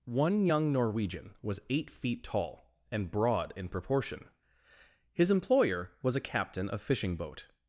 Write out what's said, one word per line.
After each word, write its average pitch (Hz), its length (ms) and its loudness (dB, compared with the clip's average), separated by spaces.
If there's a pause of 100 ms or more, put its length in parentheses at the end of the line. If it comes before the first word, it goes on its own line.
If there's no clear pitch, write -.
One 170 420 2
young 156 260 4
Norwegian 107 680 0
was 107 260 -2
eight 147 220 -2
feet - 340 -4
tall - 680 -6
and 101 220 -4
broad 104 440 2
in 92 120 -8
proportion. - 600 -4 (840)
His 175 180 2
employer 180 640 2 (100)
was 131 140 2
a 139 60 0
captain 98 480 -2
of 104 100 -4
fishing 95 360 0
boat. 78 320 -10 (200)